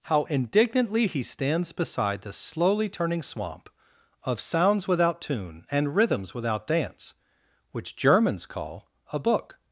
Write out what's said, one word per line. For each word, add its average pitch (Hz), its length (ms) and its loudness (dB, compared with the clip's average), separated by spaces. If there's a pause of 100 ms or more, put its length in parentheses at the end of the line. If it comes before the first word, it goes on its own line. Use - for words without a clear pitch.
How 151 220 2
indignantly 214 800 2
he 143 160 -2
stands 156 480 -2
beside 101 500 -2
the 101 120 -10
slowly 202 560 0
turning 170 320 -2
swamp - 480 -8 (540)
of 123 160 -2
sounds 190 480 2
without 170 340 2
tune 90 480 -6
and 143 260 0
rhythms 165 380 0
without 113 340 -2
dance, - 460 -2 (580)
which - 240 -8
Germans 156 500 4
call 82 440 -8 (220)
a 147 60 -4
"book"! 190 400 -2 (140)